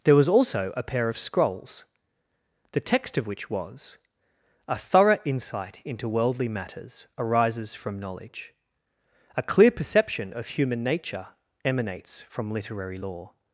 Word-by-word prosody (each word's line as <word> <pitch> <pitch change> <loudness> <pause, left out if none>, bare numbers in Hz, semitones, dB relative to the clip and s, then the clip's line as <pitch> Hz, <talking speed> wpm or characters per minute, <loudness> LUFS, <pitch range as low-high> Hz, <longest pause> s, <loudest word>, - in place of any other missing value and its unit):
There 150 - +9
was 145 +1 +7
also 180 - +3
a 125 - -2
pair 120 -1 -1
of 115 - -3
scrolls, - - -1 0.9
the - - 0
text - - 0
of 110 - 0
which 100 -1 -8
was: - - -7 0.7
A - - -2
thorough 205 +3 +6
insight 115 -8 -4
into 120 -5 -7
worldly 120 +3 0
matters 95 -4 -9
arises 115 -1 +1
from 100 -1 -8
knowledge; 95 -2 -11 0.8
A - - 0
clear 215 +5 +8
perception 205 - +1
of 120 -1 -8
human 125 -5 -1
nature 125 - -3 0.4
emanates 120 -8 -2
from 105 - -7
literary 100 -3 -7
lore. 95 -3 -10
115 Hz, 135 wpm, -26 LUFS, 100-130 Hz, 0.9 s, There